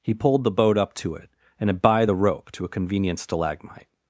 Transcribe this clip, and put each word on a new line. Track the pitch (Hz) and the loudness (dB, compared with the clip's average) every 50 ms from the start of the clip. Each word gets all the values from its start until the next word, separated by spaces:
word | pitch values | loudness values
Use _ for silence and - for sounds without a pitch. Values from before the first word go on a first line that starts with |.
| _ | _
He | - 110 | -4 -4
pulled | - - 139 135 135 127 | 0 2 2 2 4 0
the | 113 | 0
boat | 95 104 110 107 104 101 | 2 4 2 4 4 2
up | 98 - _ | 0 -2 _
to | - - 92 78 | -8 -8 -8 -8
it | 82 - _ _ _ _ _ _ _ | -8 -14 _ _ _ _ _ _ _
and | 107 104 | -2 -2
it | 95 90 | 0 4
by | - 113 110 113 113 | 4 4 4 4 2
the | 104 98 | 2 2
rope | 92 101 101 78 - _ - | 2 2 0 0 -2 _ -20
to | - - 90 | -12 -10 -10
a | 87 | -8
convenient | - 104 92 87 101 98 98 92 85 - | -6 -6 -4 -2 -2 -2 -2 -2 -4 -6
stalagmite. | - - 90 82 82 78 76 - - - - - - _ _ _ _ | -6 -6 -4 -4 -4 -4 -6 -8 -14 -20 -20 -20 -20 _ _ _ _